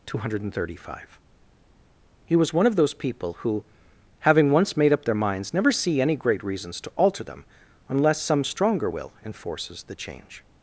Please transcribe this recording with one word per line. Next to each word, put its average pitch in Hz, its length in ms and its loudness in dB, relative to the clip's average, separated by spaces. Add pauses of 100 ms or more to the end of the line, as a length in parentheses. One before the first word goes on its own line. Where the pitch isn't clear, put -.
Two - 140 -6
hundred 104 340 -4
thirty 85 400 -8
five - 260 -18 (1040)
He 165 100 0
was 165 180 2
one 180 140 4
of 226 80 2
those 160 180 2
people 98 480 -6
who, 107 240 -2 (540)
having 151 320 6
once 165 260 2
made 147 160 6
up 143 120 0
their 113 100 0
minds, 101 380 -2
never 220 180 2
see 156 300 0
any 151 140 2
great 117 280 0
reasons 92 380 -8
to - 100 -12
alter 196 320 0
them - 220 -14 (420)
unless 147 340 2
some 143 220 2
stronger 185 460 -2
will 76 260 -6 (120)
enforces - 600 -10
the 101 100 -12
change. - 500 -16 (180)